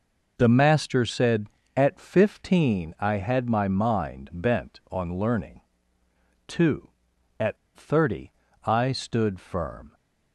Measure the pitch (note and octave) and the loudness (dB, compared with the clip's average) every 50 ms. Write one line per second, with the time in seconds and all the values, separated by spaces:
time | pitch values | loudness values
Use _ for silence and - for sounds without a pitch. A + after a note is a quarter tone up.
0 | _ _ _ _ _ _ _ - B2 A#2 A#2+ B2+ C#3+ D3+ D#3 D3 - - - C3 | _ _ _ _ _ _ _ 2 4 4 6 6 6 4 4 2 0 -2 -2 -2
1 | A#2+ - - - C3 A#2+ A#2 G#2+ G#2 - _ _ _ _ _ C3 C3+ C#3+ - - | -2 -2 -2 0 0 0 0 -2 -4 -10 _ _ _ _ _ 0 0 0 0 -6
2 | - - - F3 G3+ G3+ - - - - F#3+ F3 D#3+ B2 G#2+ F#2 E2 D#2+ - _ | -20 0 2 2 2 2 0 -12 -4 0 0 2 2 2 0 -2 -4 -8 -8 _
3 | G2+ G#2 G#2+ G2+ F#2 B2 B2+ C3 B2 A#2+ A2+ G#2+ G2+ G2 F#2+ G2 G#2+ A#2+ A2+ F#2+ | -4 -2 -2 -2 -2 -2 -2 -2 0 0 0 0 0 0 0 0 0 0 0 -2
4 | E2 C2+ C2 C2+ C2+ - E2+ F2 E2+ A#2+ A#2+ F#2 C#2+ D2 _ - _ _ F#2 F#2 | -2 -6 -10 -14 -16 -14 -12 -4 -2 -2 -2 -2 -4 -10 _ -20 _ _ -8 -6
5 | F2+ E2+ F2 F#2 G2+ A2+ B2 G2+ D2 - B1 - _ _ _ _ _ _ _ _ | -6 -6 -4 -4 -2 -2 -2 -2 -4 -8 -16 -20 _ _ _ _ _ _ _ _
6 | _ _ _ _ _ _ _ _ _ - - - E3+ D#3 A2 - - _ _ _ | _ _ _ _ _ _ _ _ _ -12 -2 0 2 2 2 -2 -8 _ _ _
7 | _ _ _ _ _ _ _ _ A2 G#2 - _ _ _ _ _ - _ C#3+ D#3 | _ _ _ _ _ _ _ _ -4 -4 -4 _ _ _ _ _ -6 _ 0 2
8 | D#3+ C3 G2 C2+ C2 - _ _ _ _ _ _ - G#2+ A2 A#2 B2 C3 C3 - | 2 0 -2 -6 -10 -18 _ _ _ _ _ _ -2 0 0 0 0 0 -2 -6
9 | - - - A#2 A2 G#2+ F#2+ F#2 - - - F2+ D#2+ C2 A1+ A#1 A#1+ - _ _ | -8 -4 -2 0 0 0 -2 -6 -14 -8 -6 -6 -6 -6 -8 -14 -20 -20 _ _
10 | _ _ _ _ _ _ | _ _ _ _ _ _